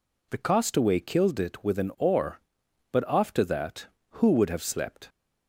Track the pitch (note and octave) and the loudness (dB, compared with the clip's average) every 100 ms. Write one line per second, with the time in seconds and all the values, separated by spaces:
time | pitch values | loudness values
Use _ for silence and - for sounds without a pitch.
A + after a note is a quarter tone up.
0 | _ _ _ - - G3+ A3+ - A2 F2+ | _ _ _ -8 0 0 2 2 2 2
1 | - E3 G3 A#2 F2 - G2+ G2 F#2+ - | 0 0 0 0 -6 -4 -4 -2 -4 -2
2 | E3+ E3+ D2 - _ _ _ _ _ B2+ | 0 0 -2 -10 _ _ _ _ _ -4
3 | - E3 G#3 - F2+ D#2 D#2 - - _ | 0 0 0 0 0 -2 -4 -10 -20 _
4 | _ - A#3 C3+ F#2+ E2+ - - C#2 _ | _ 0 4 4 2 0 -6 -6 -6 _
5 | - _ _ _ | -20 _ _ _